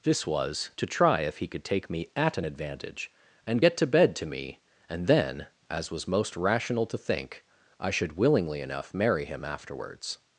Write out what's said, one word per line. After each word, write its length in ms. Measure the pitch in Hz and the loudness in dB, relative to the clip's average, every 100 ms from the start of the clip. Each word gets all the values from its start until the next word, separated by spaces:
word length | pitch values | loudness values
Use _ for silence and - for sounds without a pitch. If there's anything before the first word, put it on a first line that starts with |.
This 220 | - 156 | 2 2
was, 460 | - 76 67 76 - - | 2 0 0 -4 -8 -6
to 80 | - | -6
try 360 | - 170 87 | 4 4 6
if 160 | 76 - | 0 -2
he 100 | 87 | -6
could 160 | 80 | -6
take 260 | - 98 - | -2 -2 -2
me 180 | 85 - - | -6 -4 0
at 220 | 156 - | 0 0
an 80 | |
advantage, 680 | 82 71 76 69 - - - _ _ _ - | -6 -6 -8 -8 -12 -12 -16 _ _ _ -4
and 160 | 117 | 2
get 160 | 170 170 | 2 4
to 100 | 147 | 2
bed 300 | 151 156 - | 6 4 2
to 100 | 80 | -6
me, 340 | 67 67 - _ _ _ | -6 -8 -12 _ _ _
and 180 | 85 87 | -2 4
then, 400 | 151 69 67 - _ _ | 4 4 -4 -10 _ _
as 200 | 78 80 | -6 -4
was 160 | 80 - | -6 0
most 300 | 95 - 87 | 0 0 0
rational 500 | 92 113 - 120 113 | 2 2 0 -2 -2
to 120 | 123 | -4
think, 460 | - 80 67 - _ _ _ _ | -2 -2 -4 -16 _ _ _ _
I 120 | 92 | -4
should 260 | - 85 78 | -2 -2 2
willingly 440 | 127 139 82 73 | 4 4 2 -4
enough 340 | 67 69 - | -4 -6 -6
marry 300 | 90 113 82 | 0 2 2
him 200 | 73 69 | -2 -6
afterwards. 760 | 69 73 - 67 - - - - _ | -8 -8 -10 -10 -10 -10 -12 -12 _